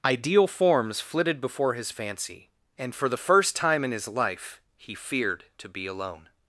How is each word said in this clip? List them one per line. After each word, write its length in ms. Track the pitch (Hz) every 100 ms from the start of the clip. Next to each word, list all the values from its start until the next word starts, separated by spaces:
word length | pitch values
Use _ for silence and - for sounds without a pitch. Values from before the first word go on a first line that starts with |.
Ideal 440 | 135 127 135 196 190
forms 520 | - 185 143 110 107
flitted 400 | - 160 165 147
before 360 | 127 - 135
his 160 | 120 113
fancy, 580 | - 104 98 - 90 _ _ _
and 200 | - 127
for 120 | - 131
the 100 | 123
first 380 | - 196 190
time 300 | - 165 156
in 80 | 131
his 160 | 113 104
life 540 | 113 110 90 - - _ _
he 160 | -
feared 500 | 104 - 135 107 90 - -
to 100 | 104
be 180 | 95 95
alone. 440 | 95 95 80 80 _